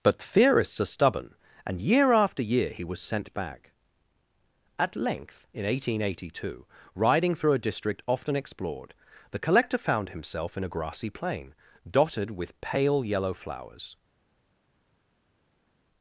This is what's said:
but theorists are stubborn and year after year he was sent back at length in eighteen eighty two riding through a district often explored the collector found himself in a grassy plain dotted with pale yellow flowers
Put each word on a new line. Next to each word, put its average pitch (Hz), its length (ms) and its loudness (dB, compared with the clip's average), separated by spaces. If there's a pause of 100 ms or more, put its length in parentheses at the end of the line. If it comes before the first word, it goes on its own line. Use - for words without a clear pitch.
but - 160 4
theorists 226 640 4
are 101 40 2
stubborn 85 500 0 (300)
and 90 160 -4
year 247 340 4
after 214 280 2
year 110 300 0
he 87 140 -8
was 87 160 -6
sent - 320 -4
back 80 400 -8 (1040)
at 185 160 0
length 165 580 -6
in 107 120 -6
eighteen 113 360 0
eighty 92 380 -4
two 65 260 -8 (300)
riding 151 400 4
through 151 180 2
a 123 120 0
district 107 420 -2
often 135 300 -2
explored 80 560 -8 (380)
the - 80 -6
collector 226 380 2
found 110 340 -2
himself 82 460 -6
in 95 60 -4
a 92 60 -4
grassy 85 420 -4
plain 95 460 -8 (340)
dotted 123 400 2
with 87 320 -8
pale 139 420 0
yellow 95 300 0
flowers 64 640 -12 (2000)